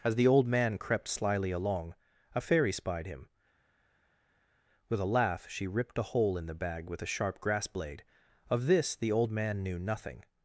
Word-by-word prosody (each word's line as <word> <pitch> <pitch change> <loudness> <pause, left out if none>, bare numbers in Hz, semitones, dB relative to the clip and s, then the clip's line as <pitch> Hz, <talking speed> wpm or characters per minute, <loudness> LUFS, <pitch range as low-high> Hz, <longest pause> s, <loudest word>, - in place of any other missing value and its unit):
As 115 -1 +2
the 125 +2 +6
old 130 -1 +7
man 120 -5 +2
crept - - -1
slyly 100 -2 0
along, 90 -2 -3 0.4
a - - -1
fairy - - +4
spied 85 -3 -4
him. - - -12 1.6
With 115 -3 0
a 95 +2 -1
laugh 115 -8 +2
she 100 - -5
ripped 115 +6 -3
a 115 - -2
hole 105 -7 +3
in 85 -2 -6
the 80 - -7
bag 85 0 -6
with 85 - -8
a - - -3
sharp - - -2
grass 105 0 0
blade. 75 -6 -8 0.5
Of 120 +1 +1
this 175 -3 +4
the 115 -2 -1
old 115 +1 +2
man 110 -2 -2
knew 90 -2 -4
nothing. 110 +5 -6
105 Hz, 190 wpm, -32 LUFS, 90-115 Hz, 1.6 s, old